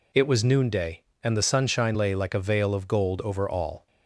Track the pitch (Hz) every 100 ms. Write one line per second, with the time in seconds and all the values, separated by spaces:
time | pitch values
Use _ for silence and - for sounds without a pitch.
0 | _ 147 143 123 120 135 127 101 82 82
1 | _ _ 117 110 - 135 131 - 113 107
2 | 101 95 95 104 95 104 101 101 95 107
3 | 95 92 104 95 98 90 78 - _ _